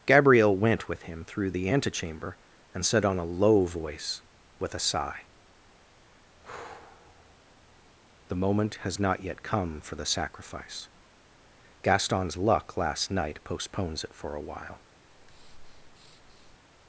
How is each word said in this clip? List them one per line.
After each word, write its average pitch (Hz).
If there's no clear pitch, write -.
Gabrielle 127
went 104
with 87
him 82
through 95
the 90
antechamber, 90
and 92
said 104
on 95
a 85
low 95
voice, 80
with 92
a 90
sigh:" 73
The 92
moment 101
has 95
not 98
yet 92
come 85
for -
the 76
sacrifice. -
Gaston's 95
luck 95
last 82
night 78
postpones 85
it -
for 73
a 73
while." 76